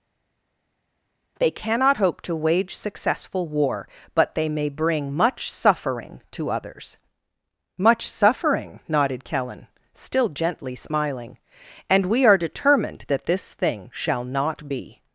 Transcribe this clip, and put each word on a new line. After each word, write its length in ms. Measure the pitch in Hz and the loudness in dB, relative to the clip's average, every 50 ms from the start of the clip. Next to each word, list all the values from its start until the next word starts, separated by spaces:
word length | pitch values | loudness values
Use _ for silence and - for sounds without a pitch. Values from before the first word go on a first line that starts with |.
| _ _ _ _ _ _ _ _ _ _ _ _ _ _ _ _ _ _ _ _ _ _ _ _ _ _ _ _ | _ _ _ _ _ _ _ _ _ _ _ _ _ _ _ _ _ _ _ _ _ _ _ _ _ _ _ _
"They 120 | 170 160 | 0 0
cannot 480 | 160 - - 220 220 240 262 269 277 | 0 -2 -6 -4 -2 2 2 2 2
hope 240 | 240 208 180 - - - | 4 2 0 0 -2 -6
to 120 | - 170 | -6 -4
wage 400 | 160 151 156 165 180 190 185 - | 0 2 2 2 2 0 -2 -6
successful 720 | - - 214 _ - - 185 147 - - - - 185 175 156 | -6 -6 -4 _ -2 -2 -2 -2 -2 -6 -4 -4 -4 -4 -2
war, 400 | 151 147 147 131 113 101 - _ - - - - _ | 0 0 0 0 0 -4 -8 _ -20 -20 -20 -2 _
but 200 | 165 151 - _ | 2 2 2 _
they 120 | 175 160 | -2 -2
may 220 | 156 151 151 151 147 | -2 -2 -2 -2 -4
bring 440 | 139 143 160 165 165 151 143 139 139 | -2 -2 -2 0 0 -2 -4 -4 0
much 380 | 151 196 254 - - - - | 0 0 0 0 -2 -6 -4
suffering 720 | - - - 220 175 - - 135 127 120 - - - 123 _ _ | -4 2 2 2 2 2 -2 -4 -4 -4 -8 -12 -16 -18 _ _
to 180 | - - 156 123 | -8 -6 -2 -2
others." 480 | 107 113 - - - - - - - _ _ _ _ _ _ _ _ _ _ _ _ _ _ _ _ | -2 -2 -4 -8 -14 -12 -12 -12 -12 _ _ _ _ _ _ _ _ _ _ _ _ _ _ _ _
"Much 320 | - 185 220 233 - - - | 2 4 4 4 4 0 -4
suffering," 680 | - - 208 208 254 - - 311 254 139 104 87 82 - _ | 0 4 4 4 4 4 0 0 0 0 -4 -10 -16 -18 _
nodded 380 | - 156 151 143 135 131 127 - | -2 2 2 2 2 -2 -6 -6
Kellen, 420 | - 165 139 127 123 107 - - _ _ _ _ _ _ | -4 -4 -4 -4 -4 -8 -14 -16 _ _ _ _ _ _
still 360 | - - - - 262 254 190 | -12 -8 -2 0 0 0 0
gently 460 | 147 - 165 170 170 _ - 131 127 | 0 -2 -2 -2 -2 _ -8 -8 -8
smiling. 600 | - - - 151 151 151 147 135 123 120 110 104 _ _ _ _ - - - - - - - | -8 -6 -4 -2 -2 -2 -2 -4 -6 -8 -12 -16 _ _ _ _ -20 -20 -20 -20 -20 0 2
"And 160 | 190 196 185 | 2 2 4
we 200 | 180 220 262 269 | 2 2 6 8
are 120 | 233 196 | 8 8
determined 680 | 175 175 - _ - - 277 294 247 151 98 76 - - - | 6 4 -4 _ 0 4 4 4 4 2 -2 -6 -10 -2 0
that 160 | 143 131 _ | 0 0 _
this 280 | - 175 190 - - - | 0 0 0 0 -4 -2
thing 380 | _ 190 160 120 104 92 113 | _ -2 -2 -2 -4 -12 -12
shall 320 | - - - - 139 123 123 | -10 -4 -2 -2 -2 -2 -2
not 460 | 123 131 139 139 156 156 - 156 | -2 -2 0 0 -2 -4 -6 -6
be. 360 | 139 139 123 90 - 113 _ _ _ | -6 -6 -6 -6 -10 -16 _ _ _